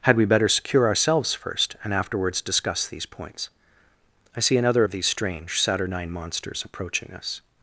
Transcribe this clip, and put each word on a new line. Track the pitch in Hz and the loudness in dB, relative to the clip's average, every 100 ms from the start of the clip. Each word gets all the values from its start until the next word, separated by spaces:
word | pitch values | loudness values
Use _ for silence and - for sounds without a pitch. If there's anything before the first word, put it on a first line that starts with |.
Had | - 113 | 6 6
we | |
better | 107 110 107 | 6 6 4
secure | - - 139 117 | 2 2 4 4
ourselves | 101 - 160 - | 2 2 2 0
first, | - - - - - | -6 -8 -4 -4 -4
and | 104 | -2
afterwards | 98 95 104 92 - | -2 -2 -2 -2 -2
discuss | - - 107 - - | -2 -2 0 -4 -6
these | 80 | -8
points? | - - 82 - - _ _ _ _ _ _ _ _ | -12 -12 -14 -10 -12 _ _ _ _ _ _ _ _
I | - | -2
see | - 127 | 2 4
another | 123 120 | 4 4
of | 104 | 2
these | 95 - | 2 -2
strange. | - 101 82 85 - | -2 -4 -6 -6 -2
Saturnine | - 95 92 90 87 | 0 0 -2 -4 -6
monsters | 85 82 - - - | -8 -6 -8 -8 -10
approaching | - - 90 - - | -12 -8 -6 -6 -6
us." | 90 - - _ _ | -12 -12 -12 _ _